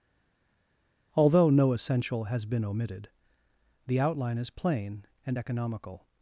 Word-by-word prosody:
Although 155 +2 +7
no 140 -2 +6
essential 120 -1 -2
has 115 0 -4
been 115 +1 -2
omitted, 105 -1 -6 0.8
the 130 0 0
outline 135 -5 -1
is 120 0 -5
plain 105 - -4 0.2
and 130 -3 -4
economical. 120 -6 -7
120 Hz, 115 wpm, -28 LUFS, 110-135 Hz, 0.8 s, Although